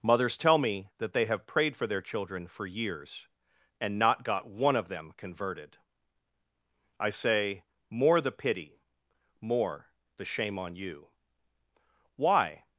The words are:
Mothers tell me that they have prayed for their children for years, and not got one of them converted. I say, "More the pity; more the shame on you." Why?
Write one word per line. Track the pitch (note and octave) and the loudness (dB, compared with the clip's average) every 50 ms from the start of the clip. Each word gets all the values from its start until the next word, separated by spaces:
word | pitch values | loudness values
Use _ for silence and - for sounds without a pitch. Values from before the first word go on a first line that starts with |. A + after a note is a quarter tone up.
| - | 6
Mothers | A2+ A#2+ A#2 B2+ A#2 - | 6 6 6 4 0 -2
tell | - - E3 D#3+ | 2 4 4 6
me | D#3 C3+ A2+ G2+ F#2+ G2 - _ _ | 6 4 0 -2 -4 -8 -14 _ _
that | A#2 G2+ - | -8 -2 0
they | B2 A2+ | 0 2
have | G#2+ A2 F#2+ - | 2 0 -4 -4
prayed | - - D#3 D#3 D3+ - | -2 0 0 0 0 0
for | - B2 | -4 -4
their | G#2 G#2 F#2+ | -2 -2 -4
children | - - - G#2+ G2 F2 F#2+ F2+ F2 F2+ | -4 -4 -6 -6 -4 -4 -8 -10 -10 -10
for | - - G#2 | -10 -10 -10
years, | F#2 F2 A2 A#2 G2+ E2+ D2+ C#2+ - - - - _ _ _ _ _ _ _ _ _ _ _ | -8 -6 -6 -4 -4 -6 -8 -12 -16 -18 -18 -18 _ _ _ _ _ _ _ _ _ _ _
and | A#2 G#2 G2+ G#2 | -4 -4 0 4
not | A2+ A2+ B2 - A#2+ | 4 4 4 2 -2
got | A2+ G#2 F#2+ - A#2 | -2 -2 -2 -4 -8
one | G2 G#2+ C3 C#3+ C3+ | -4 0 2 2 2
of | A#2 F#2 E2 | 2 0 -2
them | F#2+ D#2+ D#2+ D#2+ - | -10 -10 -10 -14 -16
converted. | - - F#2+ E2+ - G2+ F#2+ F2 D#2 D2+ D2 - _ _ _ _ _ _ _ _ _ _ _ _ _ _ _ _ _ _ _ _ _ _ _ _ _ | -14 -12 -12 -8 -6 -6 -6 -6 -8 -12 -18 -20 _ _ _ _ _ _ _ _ _ _ _ _ _ _ _ _ _ _ _ _ _ _ _ _ _
I | G#2 G#2+ | -4 -4
say, | G#2 - - A#2+ A2 G#2+ G#2 G2+ G2 F#2 _ _ _ _ _ _ | -2 -2 0 2 2 2 0 -2 -6 -8 _ _ _ _ _ _
"More | A2+ A#2 C3 D#3 E3+ E3+ | -2 2 4 6 4 4
the | C#3+ C3 | 2 0
pity; | - - - C3 G#2 F#2+ D#2 D2 - _ _ _ _ _ _ _ _ _ _ _ _ _ | -6 -2 -2 -2 -2 -2 -6 -14 -20 _ _ _ _ _ _ _ _ _ _ _ _ _
more | A2 A2 A#2+ B2 G#2+ F2+ D2+ D2+ - _ _ _ _ _ _ | -4 -2 0 0 0 0 -2 -8 -12 _ _ _ _ _ _
the | - G2 | -12 -10
shame | - - - A2+ G#2 G2+ F#2+ | -6 -4 -4 -4 -2 -4 -6
on | F#2 F2 F2 | -6 -8 -8
you." | F2 G2 F#2 D#2 D2 - _ _ _ _ _ _ _ _ _ _ _ _ _ _ _ _ _ _ _ _ _ _ | -8 -10 -10 -10 -12 -16 _ _ _ _ _ _ _ _ _ _ _ _ _ _ _ _ _ _ _ _ _ _
Why? | - C#3 E3+ G3+ E3 G2 D#2+ D2+ D2+ _ _ _ | 0 2 4 4 4 4 2 -4 -14 _ _ _